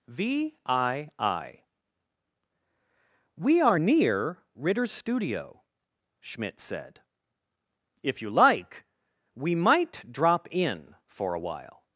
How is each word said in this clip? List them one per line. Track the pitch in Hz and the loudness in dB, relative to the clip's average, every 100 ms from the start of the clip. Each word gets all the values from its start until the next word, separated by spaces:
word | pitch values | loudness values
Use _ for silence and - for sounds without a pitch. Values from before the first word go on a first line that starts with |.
| - | -14
V | 120 220 285 311 _ | -6 -2 -2 -4 _
I | - 127 123 131 151 - | -2 0 2 -2 -8 -2
I | 107 87 64 62 _ _ _ _ _ _ _ _ _ _ _ _ _ _ _ _ _ - | -2 -2 -6 -16 _ _ _ _ _ _ _ _ _ _ _ _ _ _ _ _ _ -4
"We | 202 339 | 2 4
are | 277 | 4
near | 170 170 320 151 98 127 180 _ | 4 4 4 4 2 0 -6 _
Ritter's | - 151 196 240 | -6 -2 0 -2
studio," | - - 247 175 95 69 - _ _ _ _ _ _ | -4 -4 -2 -2 -4 -8 -18 _ _ _ _ _ _
Schmidt | - - 104 - | -16 -8 -8 -8
said. | - 87 67 - _ _ _ _ _ _ _ _ _ _ | -10 -10 -10 -20 _ _ _ _ _ _ _ _ _ _
"If | 139 - | -6 -6
you | 107 | -2
like, | 117 269 147 90 - _ _ _ _ _ | 4 4 4 -6 -20 _ _ _ _ _
we | 117 156 | -6 -2
might | 170 190 330 339 - - | 2 4 4 0 -8 -14
drop | 123 165 170 - | 0 2 2 -2
in | 180 170 87 69 - _ | -2 -2 -4 -10 -20 _
for | - 95 | -6 -4
a | 85 | -4
while." | 85 73 64 - _ | -4 -8 -12 -20 _